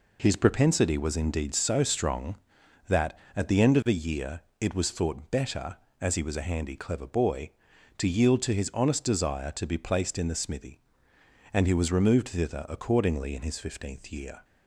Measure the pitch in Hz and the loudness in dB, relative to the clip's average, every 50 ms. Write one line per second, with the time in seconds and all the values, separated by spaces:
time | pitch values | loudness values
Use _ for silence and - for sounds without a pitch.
0 | _ _ _ _ - 107 87 - - 104 - - 139 160 160 - 123 82 78 71 | _ _ _ _ 2 2 4 6 4 4 6 6 4 4 6 4 2 2 2 0
1 | 73 78 73 82 80 78 73 80 76 71 - - - - 110 135 147 - - - | 0 -2 0 0 0 0 0 -2 -4 -2 -2 -2 -2 0 0 0 0 0 0 -2
2 | - 76 64 62 65 76 101 - _ _ _ _ _ _ _ _ _ - 95 82 | 0 -2 -2 -2 -6 -8 -10 -12 _ _ _ _ _ _ _ _ _ 0 2 2
3 | 78 80 - - - - - 101 90 - 101 98 107 127 139 143 - 120 107 82 | 2 0 -6 -12 -20 -8 -4 -4 0 4 6 6 8 8 6 6 4 2 0 0
4 | 78 82 78 71 67 67 78 85 _ _ _ _ 110 101 - 92 82 - - - | 0 -2 -4 -4 -4 -6 -8 -12 _ _ _ _ -4 -2 0 0 -2 -2 -2 -2
5 | 92 80 71 65 76 _ - 131 135 - - 73 67 - - _ _ _ _ _ | -2 -2 -2 -6 -6 _ -2 -2 -2 -2 -6 -8 -8 -10 -12 _ _ _ _ _
6 | 104 90 87 87 76 78 73 76 69 80 85 80 78 67 69 - - - 87 76 | -4 -2 -2 -2 -2 -4 -4 -4 -4 -4 -4 -4 -4 -6 -8 -12 -8 -8 -8 -8
7 | 65 65 - 117 127 101 67 65 73 - _ _ _ _ _ - _ _ _ - | -8 -4 -2 0 0 0 0 -4 -10 -12 _ _ _ _ _ -20 _ _ _ -4
8 | - 95 85 107 120 123 127 120 - - 107 98 98 - - 110 123 147 147 - | -2 0 2 4 4 4 4 4 2 -2 -2 -2 -2 -4 -2 0 0 0 0 0
9 | - 127 110 87 87 76 69 67 67 76 - - - 78 87 - - - 92 92 | 0 0 0 0 0 -2 -2 -4 -6 -8 -6 -6 -4 -4 -4 -4 -2 -2 -2 -2
10 | 92 - - - 87 82 82 - - - 78 69 - 64 - _ _ _ _ _ | -2 -2 -4 -4 -4 -4 -4 -4 -6 -6 -8 -10 -10 -16 -20 _ _ _ _ _
11 | _ _ _ _ _ _ _ _ _ - - 101 95 90 92 85 87 80 90 92 | _ _ _ _ _ _ _ _ _ -2 0 2 4 4 4 2 2 2 2 4
12 | 98 107 120 127 - - - 87 82 78 - 71 76 - 80 - - - 117 120 | 4 6 4 4 2 0 -2 -2 -2 -2 -4 -10 -8 -8 -10 -10 -2 0 0 2
13 | 107 92 78 71 67 69 69 65 67 78 - - - 78 - - - 71 67 67 | 2 2 0 -2 -4 -6 -8 -6 -6 -6 -8 -6 -10 -10 -10 -10 -10 -12 -12 -12
14 | - - 80 71 67 67 - - _ _ _ _ _ | -14 -12 -12 -10 -10 -12 -14 -16 _ _ _ _ _